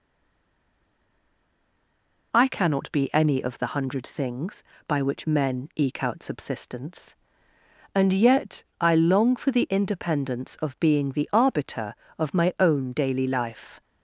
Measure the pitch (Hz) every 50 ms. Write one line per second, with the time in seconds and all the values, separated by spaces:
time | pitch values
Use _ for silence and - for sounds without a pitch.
0 | _ _ _ _ _ _ _ _ _ _ _ _ _ _ _ _ _ _ _ _
1 | _ _ _ _ _ _ _ _ _ _ _ _ _ _ _ _ _ _ _ _
2 | _ _ _ _ _ _ - 226 262 262 - - 196 165 147 139 - - - 147
3 | 139 - - 151 160 151 139 131 - 127 123 - 139 - - 143 135 131 127 135
4 | 123 - - - 139 123 123 123 151 202 - - _ _ - - _ - 147 143
5 | 135 135 139 - - 156 151 147 139 135 127 127 123 - _ - 147 131 _ -
6 | 143 123 - 165 - - 123 - - - 135 - - _ - 120 127 170 - -
7 | - - - _ _ _ _ _ _ _ _ _ _ _ _ _ - _ _ 196
8 | 190 190 185 190 220 240 262 269 - - - - - _ _ _ - 170 165 165
9 | 165 170 185 202 226 240 254 - - 285 233 247 233 _ 196 196 202 175 208 -
10 | - 175 156 143 139 131 127 120 127 - - - - 143 - _ - 156 151 147
11 | 143 139 135 147 143 - - 220 254 269 - 160 131 - - - 110 104 - _
12 | _ _ _ - 160 143 - 180 170 180 - - 190 170 151 139 131 127 120 -
13 | 143 135 131 131 131 131 131 127 120 117 117 - - - - - _ _ _ _